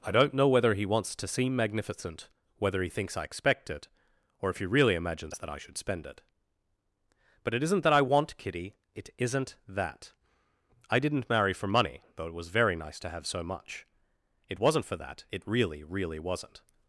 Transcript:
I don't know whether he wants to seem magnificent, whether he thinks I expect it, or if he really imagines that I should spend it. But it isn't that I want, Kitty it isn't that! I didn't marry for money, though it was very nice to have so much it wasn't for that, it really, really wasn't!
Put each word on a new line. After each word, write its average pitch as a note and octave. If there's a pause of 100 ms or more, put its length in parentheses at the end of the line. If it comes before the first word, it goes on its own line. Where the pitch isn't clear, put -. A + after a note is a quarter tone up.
I -
don't B2
know C#3
whether A#2+
he G2+
wants G2+
to -
seem B2+
magnificent, G#2+ (280)
whether G2
he F2
thinks F#2+
I E2+
expect -
it, - (520)
or F#2+
if -
he G2
really A#2
imagines E2+
that D#2
I D2
should -
spend E2+
it. C2+ (1200)
But A2+
it B2
isn't E3+
that D#3+
I C#3+
want, C#3+
Kitty F#2 (180)
it -
isn't B2+ (120)
that! F#2 (760)
I A#2
didn't C#3+
marry G2+
for -
money, G2 (140)
though E2
it E2
was E2+
very G2+
nice D#2
to F2
have E2
so F2
much - (640)
it F#2
wasn't C#3
for -
that, -
it G2
really, F#2+
really E2
wasn't! - (260)